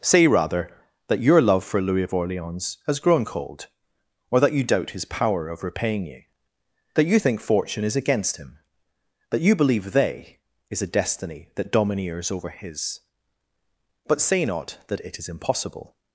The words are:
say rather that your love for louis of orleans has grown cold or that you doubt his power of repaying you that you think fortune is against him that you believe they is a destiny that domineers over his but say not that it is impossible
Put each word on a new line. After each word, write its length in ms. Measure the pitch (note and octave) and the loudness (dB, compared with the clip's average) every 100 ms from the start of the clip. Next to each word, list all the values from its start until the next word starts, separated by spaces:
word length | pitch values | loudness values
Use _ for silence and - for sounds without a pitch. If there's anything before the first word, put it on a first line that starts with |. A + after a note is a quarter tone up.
say 220 | - F3+ | 4 6
rather 460 | D#3 G2+ D#2+ F2 E2+ - _ _ - | 6 6 2 -2 -4 -12 _ _ -4
that 120 | G#2+ | 2
your 220 | B2 E3+ | 6 6
love 200 | A2+ F#2+ | 6 2
for 160 | - G2+ | 2 -2
louis 220 | F#2+ F#2+ | 0 0
of 120 | F#2 | 0
orleans 680 | F#2 F2 F#2 E2+ F2 - - - | -2 -2 -6 -6 -8 -8 -8 -6
has 120 | C#3+ | 0
grown 240 | F3 D#3+ | 2 2
cold 440 | G#2+ - C#2 D2 - _ _ _ _ _ _ | 0 -6 -8 -12 -18 _ _ _ _ _ _
or 80 | B2+ | 2
that 140 | C#3 | 4
you 100 | D3 | 2
doubt 280 | A#2+ G2+ - | 2 0 0
his 140 | F#2+ | -8
power 420 | - - A2+ F#2+ D#2+ | -10 -2 0 0 -4
of 160 | E2+ | -8
repaying 440 | F#2 - A#2 G#2+ E2+ | -8 -4 -4 -2 -6
you 160 | F#2+ _ _ _ _ _ _ _ | -12 _ _ _ _ _ _ _
that 140 | - D#3+ | 0 2
you 120 | A3 | 2
think 220 | C3 G#2+ | 2 -2
fortune 460 | - G#2 - - | 0 0 0 -4
is 100 | G#2+ | -2
against 420 | B2+ C3+ A#2+ F#2+ - | -2 0 -2 -2 -8
him 220 | C#2 D2 _ _ _ _ _ _ _ | -14 -20 _ _ _ _ _ _ _
that 120 | A#2+ | 0
you 120 | F#3 | 2
believe 380 | G3 C#3+ A2+ F#2+ | 4 4 2 2
they 460 | B2+ G#2 B1 - _ _ _ _ | 0 0 -4 -16 _ _ _ _
is 100 | G#2+ | -6
a 60 | F#2 | 0
destiny 600 | G#2 F2 - F2+ D2 - | 0 0 -6 -8 -12 -12
that 160 | - - | -8 0
domineers 600 | A2+ G#2 G2 F#2 E2+ F2+ | 2 2 -2 -4 -6 -6
over 180 | F#2 F2 | -6 -8
his 520 | - F#2 D2+ - - _ _ _ _ _ _ _ _ _ _ - | -12 -14 -10 -10 -12 _ _ _ _ _ _ _ _ _ _ -2
but 160 | - | -2
say 200 | - F#3+ C3+ | 2 0 0
not 320 | E2+ - - _ | -4 -8 -16 _
that 140 | G2 | -8
it 180 | F2+ - | -8 -12
is 100 | F2 | -12
impossible 680 | E2 - F2+ - - - _ _ | -6 -4 -2 -4 -10 -16 _ _